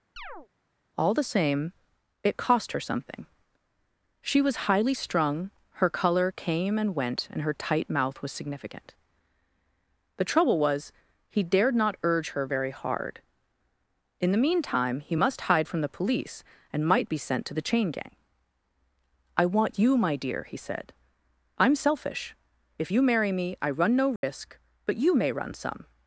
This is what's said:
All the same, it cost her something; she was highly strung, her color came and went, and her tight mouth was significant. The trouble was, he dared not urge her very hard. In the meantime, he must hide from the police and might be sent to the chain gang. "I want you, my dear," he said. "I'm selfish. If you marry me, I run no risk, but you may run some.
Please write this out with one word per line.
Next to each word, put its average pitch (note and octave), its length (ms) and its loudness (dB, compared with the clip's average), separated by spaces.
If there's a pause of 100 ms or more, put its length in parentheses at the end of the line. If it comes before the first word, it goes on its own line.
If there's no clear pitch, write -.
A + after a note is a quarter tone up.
(960)
All E3+ 160 2
the C4+ 120 0
same, D3+ 480 0 (500)
it G3+ 140 0
cost - 360 0
her - 100 -4
something; - 440 -6 (960)
she - 220 2
was C#4 260 0
highly G#3+ 240 4
strung, E3 580 0 (300)
her F3+ 80 4
color F3+ 440 2
came F#3 460 -2
and G#3+ 160 0
went, B2+ 380 -2
and D3+ 120 -4
her D3+ 100 0
tight - 340 -2
mouth C3+ 340 -2
was C#3 80 -6
significant. - 640 -10 (1200)
The F#3 80 0
trouble C#4+ 320 2
was, D3 340 0 (380)
he G3+ 140 0
dared G3 300 4
not A3 300 0
urge E3 280 0
her C#3 140 -2
very C3+ 260 -2
hard. - 480 -6 (1000)
In F3+ 120 2
the A3 120 2
meantime, D3+ 560 0
he D#3+ 160 -4
must F#3+ 280 0
hide D#3+ 260 2
from E3 120 -2
the D3 160 -4
police G3+ 460 -2 (300)
and D3+ 160 0
might G3 200 4
be D#3 100 -2
sent B2 280 -2
to - 80 -10
the D#3 160 -4
chain A3+ 220 0
gang. - 240 -12 (1200)
"I F3 100 4
want G#3 320 0
you, B3 180 4
my F3 200 2
dear," B2+ 260 -4
he - 140 -12
said. - 360 -10 (640)
"I'm B3 200 4
selfish. - 580 -4 (460)
If E3 120 -4
you A3 120 2
marry A3+ 320 2
me, F#3 280 -2
I D3 100 0
run E3+ 260 2
no C4+ 120 2
risk, - 480 -8 (280)
but - 100 -2
you D#4+ 180 4
may D3+ 200 2
run - 200 -6
some. - 340 -8 (200)